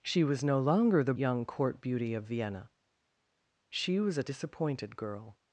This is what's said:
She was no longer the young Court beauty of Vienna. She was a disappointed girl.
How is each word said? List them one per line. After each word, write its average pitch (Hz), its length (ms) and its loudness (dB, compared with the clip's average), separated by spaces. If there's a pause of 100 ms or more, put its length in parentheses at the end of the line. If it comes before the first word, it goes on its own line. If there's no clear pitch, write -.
She 175 200 2
was 139 200 2
no 139 160 4
longer 175 440 4
the 131 140 2
young 123 260 0
Court - 380 -2
beauty 120 320 -2
of 107 100 -4
Vienna. 107 460 -6 (1000)
She 185 300 -2
was 202 180 0
a 135 60 -2
disappointed 135 760 -4
girl. 104 420 -10 (140)